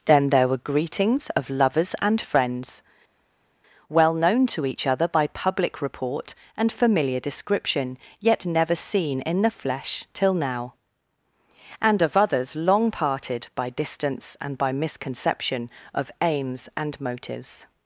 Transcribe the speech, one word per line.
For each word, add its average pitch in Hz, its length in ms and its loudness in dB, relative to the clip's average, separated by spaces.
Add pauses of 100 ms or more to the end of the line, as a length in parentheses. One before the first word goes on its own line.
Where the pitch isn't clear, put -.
Then 143 240 6
there 131 180 6
were 131 100 2
greetings 165 720 0
of - 180 -2
lovers 139 520 2
and 214 180 2
friends, 127 640 -2 (1080)
well 160 240 4
known 196 340 4
to 151 180 -2
each - 220 -4
other 139 200 2
by 151 200 2
public - 540 -2
report 135 540 -6 (220)
and 226 160 0
familiar 147 480 2
description, 139 760 -2 (200)
yet 220 260 0
never 165 300 2
seen 151 460 0
in 175 220 0
the 220 80 2
flesh - 600 -6
till 190 200 2
now, 127 400 -2 (1040)
and 214 220 2
of 160 160 2
others 151 380 2
long 196 360 2
parted 135 640 -4
by 127 140 -2
distance - 720 -4
and 143 160 -6
by 131 160 0
misconception 131 960 -4 (240)
of - 180 -4 (120)
aims 139 520 -2
and 151 240 -4
motives. 123 680 -8 (180)